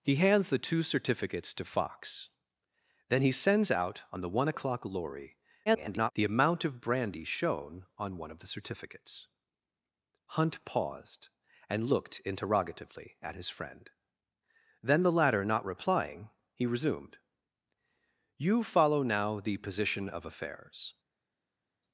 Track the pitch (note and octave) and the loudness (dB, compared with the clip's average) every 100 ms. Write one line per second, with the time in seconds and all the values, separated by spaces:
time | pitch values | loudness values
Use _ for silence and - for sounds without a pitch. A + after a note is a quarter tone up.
0 | - C#3 F#3+ G#3 F#3 B2+ - E3 D#3+ C#3 | 2 4 6 6 4 -2 0 -2 0 -2
1 | - A#2 G2 F2 - - F#2+ - D2+ - | 0 -2 -2 -4 -6 -8 -2 -2 -2 -6
2 | - - - _ _ _ _ _ _ _ | -10 -10 -12 _ _ _ _ _ _ _
3 | _ B2+ C3+ B2+ - G#3 G#3 F2+ F2+ - | _ 4 4 4 4 4 4 2 0 -4
4 | - F#2+ F2+ G#2 D3 - C3+ A#2+ G#2+ F#2+ | -10 -6 -2 0 0 -2 -4 -4 -4 -4
5 | D#2 C#2 C#2 _ _ _ G#3+ A3+ - G2+ | -4 -8 -14 _ _ _ 0 0 0 0
6 | A2+ - G#2 A2 D3 E3+ D#3 B2+ A#2 B2+ | 0 2 2 4 4 2 -4 -4 -2 0
7 | A2+ E2 D#2 - E3+ E2+ D2 F2 F#2 - | 0 -4 -8 -2 0 -2 -6 -14 -16 -8
8 | G2+ F2+ D#2 D#2+ F#2 - - - - - | -8 -6 -10 -12 -10 -10 -8 -12 -12 -14
9 | - - - _ _ _ _ _ _ _ | -12 -12 -12 _ _ _ _ _ _ _
10 | _ _ _ - D#3+ - - A#2+ D#2 C2+ | _ _ _ 0 0 -2 -4 -2 -2 -6
11 | - - - _ _ _ - G#2 A#2 A#2+ | -14 -20 -20 _ _ _ -4 -2 2 0
12 | - - G2 F#2+ G2 G#2 E2+ D#2+ - - | 0 -8 -6 -6 0 2 0 -8 -14 -14
13 | D#2+ _ D#2 D#2 - - C#2 B1+ - _ | -18 _ -12 -8 -10 -8 -12 -12 -20 _
14 | _ _ _ _ _ _ _ _ A#2 D3+ | _ _ _ _ _ _ _ _ 2 4
15 | F3 E3+ C#3+ G#2+ G2+ A2 F#2+ F2+ - F3+ | 6 6 6 4 4 2 0 -4 2 2
16 | D2+ D2 G#2+ _ _ _ A#2+ A#2+ D3 D#2+ | 0 -8 -18 _ _ _ 0 0 0 -2
17 | C#2+ - _ _ _ _ _ _ _ _ | -8 -20 _ _ _ _ _ _ _ _
18 | _ _ _ _ D3+ A#3 G#3+ F3 D3+ D3 | _ _ _ _ 2 2 4 4 6 4
19 | B2+ G#2 G#2 G#2+ G#2 G2 G#2 F#2 G#2 - | 4 2 2 0 -2 -2 -4 -2 -2 -2
20 | G2 E2+ E2 - D2 - - - - _ | -4 -6 -10 -10 -10 -10 -14 -12 -12 _
21 | _ _ _ _ _ _ _ _ _ | _ _ _ _ _ _ _ _ _